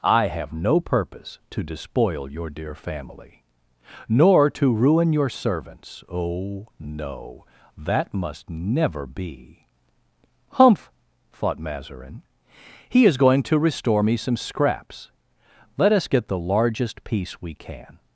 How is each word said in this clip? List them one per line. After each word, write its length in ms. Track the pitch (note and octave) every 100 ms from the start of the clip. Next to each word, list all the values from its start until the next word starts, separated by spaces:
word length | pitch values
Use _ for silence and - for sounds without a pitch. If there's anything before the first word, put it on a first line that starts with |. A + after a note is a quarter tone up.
"I 240 | F#2 A#2 G2+
have 240 | D#2+ D2+
no 280 | D#2+ G2 E3+
purpose 600 | - A#2+ F#2 - - - _
to 120 | -
despoil 680 | D#2 D#2+ - C3 G#2+ D#2 C#2
your 200 | D2+ -
dear 240 | D2 D#2
family, 720 | D#2 - D3+ - - - _ _ _ _ _ - - -
nor 400 | A#2 F3+ F3+ D3
to 220 | - C#3
ruin 400 | A2 C3 D#3+ E3+
your 160 | D3+ C#3
servants. 760 | - A#2 F2 C#2+ - - - -
Oh, 580 | F2+ E2+ F2 G2 G2+ A2 _
no, 680 | D2+ D2+ D2 B1+ A#1+ B1 _ _ _ -
that 360 | D#2 A2+ E3
must 360 | G2 E2+ E2 -
never 560 | D#2+ F2+ C#3 D3 D2+
be!" 600 | C#2 C2 F#2 C2+ B1 - _ _ _ _ _ _ _ _ _
"Humph!" 380 | - B3+ F#3+ - _ _ _ _
thought 260 | _ G2+ D#2
Mazarin, 640 | D#2 C#2+ C2+ C2+ C2 G#2 _ _ _ - - - _
"he 160 | B3
is 120 | A3+ C3
going 260 | C3 C3+
to 160 | - D#3
restore 440 | D#3+ - B2+ G#2
me 140 | G#2+ A2+
some 200 | - A#2+
scraps; 760 | - - C#3+ D#2 - - - _ _ _ _ _ _ -
let 160 | F#3+
us 140 | G#3 -
get 200 | B2+ -
the 100 | F#2
largest 680 | E2+ G2+ A#2 A2+ A#2+ -
piece 380 | - G#2+ F2+ -
we 120 | E2+
can." 460 | D#2 - C#2 - D#2 _